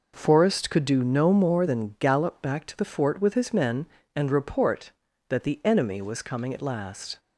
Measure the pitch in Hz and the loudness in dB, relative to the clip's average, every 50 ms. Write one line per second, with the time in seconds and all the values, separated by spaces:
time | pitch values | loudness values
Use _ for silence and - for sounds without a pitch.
0 | _ _ _ - - - 151 156 175 196 - - - - - 170 143 131 139 131 | _ _ _ -4 2 4 6 6 6 4 2 -2 -6 -2 -2 -2 2 2 2 2
1 | 123 123 131 143 156 175 196 202 185 165 175 175 180 165 127 117 110 104 104 _ | 2 2 2 2 4 4 4 4 4 4 2 2 0 0 0 -2 -4 -6 -6 _
2 | - 135 135 143 160 - - _ - 139 135 160 - - - - 208 - - - | 0 2 2 2 0 -2 -6 _ -6 -6 -6 -6 -8 -12 -8 -8 -8 -6 -2 0
3 | 143 143 151 - 196 208 - 247 240 - - 202 139 117 117 131 160 - _ _ | 0 0 0 0 -2 0 0 0 -2 0 0 0 0 0 0 -4 -6 -8 _ _
4 | _ _ _ 143 147 135 135 143 139 - - 269 247 135 107 - - - _ _ | _ _ _ -4 -2 0 0 0 -2 -2 -2 0 0 0 0 -2 -8 -20 _ _
5 | _ _ _ _ _ _ 131 123 - 175 143 - - 214 226 196 131 104 95 101 | _ _ _ _ _ _ -4 -2 -2 -4 -6 -2 0 2 2 2 2 0 -4 -6
6 | 98 101 117 - - - 135 117 120 131 135 - 139 139 127 110 101 95 107 - | -6 -6 -8 -8 -8 -8 -8 -6 -6 -6 -6 -6 -6 -6 -6 -6 -8 -10 -12 -12
7 | - - - _ _ _ _ | -12 -14 -14 _ _ _ _